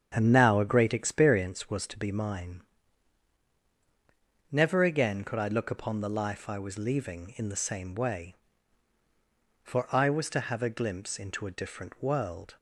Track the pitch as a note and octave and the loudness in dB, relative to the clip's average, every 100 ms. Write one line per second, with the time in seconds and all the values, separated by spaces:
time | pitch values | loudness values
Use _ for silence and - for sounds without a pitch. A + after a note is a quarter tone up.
0 | _ A#2+ A2+ B2+ A#2+ G#2 G#2 A#2+ A2+ A#2 | _ 2 6 8 8 6 4 4 4 0
1 | - - D#3 G#2+ F#2 G2 - G2 - G#2 | -4 4 6 6 2 -6 -6 -6 -6 -6
2 | G#2 G2+ G#2+ F#2+ F2 F2 _ _ _ _ | -4 -2 -4 -4 -8 -14 _ _ _ _
3 | _ _ _ _ _ _ _ _ _ _ | _ _ _ _ _ _ _ _ _ _
4 | _ _ _ _ _ C#3 D#3+ F#3 F3+ D3 | _ _ _ _ _ 2 2 4 2 4
5 | A#2 G2 F#2+ A2+ G#2 A2 - - - G#2+ | 0 0 -4 -4 0 -2 -2 -6 -4 -4
6 | G2+ G#2 G#2 G2+ - G2+ C#3 - G#2+ C#3 | -2 -2 -4 -6 -8 -8 -8 -6 -2 -2
7 | A2 F2 F2 A#2+ G#2+ G2 - G2+ F#2 G2 | -4 -12 -12 -8 -6 -6 -6 -6 -8 -4
8 | B2 F#2+ F2 _ _ _ _ _ _ _ | -4 -4 -10 _ _ _ _ _ _ _
9 | _ _ _ _ _ _ - B2 - C3 | _ _ _ _ _ _ -4 -4 0 2
10 | C#3 D3+ - C#3+ - A#2 A#2+ A2 A2+ F2+ | 2 0 -2 -4 -4 -4 -4 -2 -4 -4
11 | G#2 - G2 - G2+ F2+ F#2+ - F2+ - | -10 -10 -8 -8 -8 -8 -10 -10 -14 -6
12 | C3 C#3+ G2 E2+ F2+ - | -4 -2 -4 -8 -14 -20